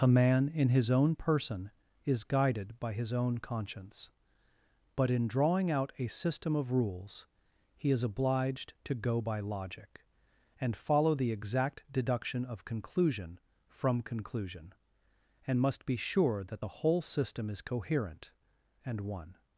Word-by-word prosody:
A - - +8
man 130 +2 +7
in 145 -5 +3
his 125 -2 +5
own 135 +5 +6
person 130 - -1 0.4
is 130 -6 +2
guided 120 -5 +1
by 115 - -4
his 115 +2 -3
own 125 0 +1
conscience; 110 -4 -7 0.9
but 130 -2 +3
in 120 -2 +2
drawing 160 - +3
out 135 -3 0
a 120 -4 -2
system 165 -2 0
of 140 -4 -1
rules 100 -6 -2 0.5
he 140 - +1
is 130 -3 +3
obliged 130 +3 0
to 140 - -2
go 115 0 0
by 110 -1 -3
logic, 100 -3 -8 0.6
and 120 -4 -1
follow 150 +7 +4
the 130 -5 0
exact 125 +6 -1
deduction 125 -1 -1
of 120 -6 -10
conclusion 110 - -1 0.3
from 125 -2 0
conclusion, 100 -7 -7 0.7
and 130 -2 +2
must 135 0 +1
be 130 - 0
sure 120 - +2
that 105 +4 -10
the 105 - -7
whole 165 +3 +3
system 130 -8 -1
is 100 -3 -4
coherent 120 - -3 0.5
and 115 -5 -4
one. 95 -3 -8
125 Hz, 145 wpm, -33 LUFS, 105-135 Hz, 0.9 s, A